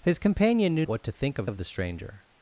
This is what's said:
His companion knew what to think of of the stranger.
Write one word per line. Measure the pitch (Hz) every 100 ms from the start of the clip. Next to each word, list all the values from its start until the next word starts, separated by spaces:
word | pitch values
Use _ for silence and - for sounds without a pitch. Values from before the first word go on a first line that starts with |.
His | - 170
companion | 202 196 214 233 190
knew | 160 156
what | 110
to | -
think | - 135 135
of | 101
of | 98
the |
stranger. | 92 - 90 85 95 101 _ _